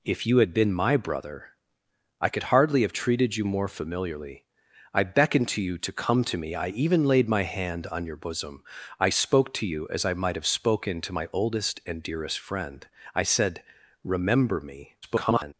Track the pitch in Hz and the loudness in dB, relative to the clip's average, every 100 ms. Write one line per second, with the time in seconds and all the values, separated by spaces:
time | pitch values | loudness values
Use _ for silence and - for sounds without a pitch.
0 | - 95 110 123 98 92 107 90 104 139 | -4 -2 4 4 4 4 2 2 2 2
1 | 85 71 76 69 - _ _ _ _ _ | 0 -4 -6 -14 -16 _ _ _ _ _
2 | _ _ 85 104 - 127 151 143 104 - | _ _ -2 -2 4 4 6 4 2 0
3 | - 120 123 107 101 98 98 - 80 87 | 0 2 2 0 -2 0 -2 -4 -6 -4
4 | 92 76 71 67 _ _ _ - - 98 | -4 -6 -10 -14 _ _ _ -20 -2 0
5 | 95 139 147 139 123 - 92 87 - - | 2 4 4 4 0 -2 -2 -4 -6 -4
6 | - 123 120 90 80 85 90 104 160 175 | 2 2 2 -2 -4 -4 -4 -2 2 4
7 | 143 131 110 107 90 98 90 85 82 85 | 4 4 4 2 0 -4 -4 -4 -6 -6
8 | 82 76 85 82 76 69 - - - - | -6 -6 -6 -6 -8 -12 -18 -18 -18 0
9 | 95 - - 135 131 - 101 78 78 85 | 0 2 4 4 4 -4 -4 -4 -4 -2
10 | 95 90 92 82 - - 113 107 - 85 | -2 0 -2 -2 -4 0 0 0 -2 -6
11 | - 87 80 90 110 110 - - - 82 | -6 -6 -4 -2 -2 -2 -4 -8 -8 -8
12 | 80 80 78 - - 98 78 69 - _ | -6 -6 -6 -8 -6 -6 -6 -10 -20 _
13 | - 90 92 - 101 85 - - _ _ | -4 -2 0 2 2 -2 -18 -20 _ _
14 | - 92 90 123 120 90 73 69 - _ | -4 0 2 4 2 0 -6 -16 -18 _
15 | - 110 - 117 - | -4 0 2 2 2